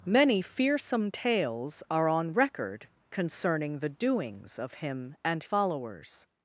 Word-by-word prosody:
Many 240 +1 +7
fearsome 255 -1 +1
tales 150 - -1
are 160 0 +4
on 165 0 +1
record 270 +6 +1 0.2
concerning 160 -4 -1
the 150 +1 -2
doings 145 - -2
of 130 - -7
him 135 -2 -7
and 165 -1 0
followers. 150 - -2
165 Hz, 120 wpm, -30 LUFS, 145-215 Hz, 0.2 s, Many